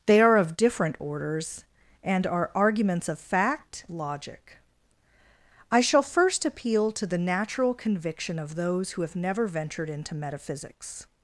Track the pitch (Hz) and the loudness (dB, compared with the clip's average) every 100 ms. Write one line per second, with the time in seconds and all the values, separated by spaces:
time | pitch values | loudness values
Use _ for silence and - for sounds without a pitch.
0 | - 214 226 220 160 165 233 - 165 - | 8 8 8 6 4 2 0 2 -4 -4
1 | 147 147 147 156 160 - _ _ _ _ | -8 -6 -4 -6 -6 -14 _ _ _ _
2 | - 190 190 175 170 190 208 214 208 175 | -2 0 0 0 0 2 2 4 0 0
3 | - 151 - 185 214 302 _ - - 170 | -4 -8 -2 0 0 -2 _ -18 -12 -8
4 | 147 143 - - _ - _ _ _ _ | -6 -8 -12 -18 _ -20 _ _ _ _
5 | _ _ _ _ _ _ _ 233 247 285 | _ _ _ _ _ _ _ 2 6 4
6 | 277 349 370 - 311 - 233 220 214 214 | 4 2 2 2 -4 -4 0 2 0 -2
7 | 185 180 180 185 220 - 254 247 220 196 | -4 -2 0 0 -2 0 0 0 -2 -2
8 | 160 160 - 160 151 156 175 180 190 - | -2 -6 -8 -6 -6 -4 -2 -2 -4 -4
9 | 165 180 185 196 220 165 156 - 160 147 | -6 -4 -4 -2 -2 -4 -6 -6 -8 -8
10 | 151 151 143 139 - 139 139 _ - - | -8 -8 -8 -8 -8 -10 -10 _ -16 -16
11 | - _ | -18 _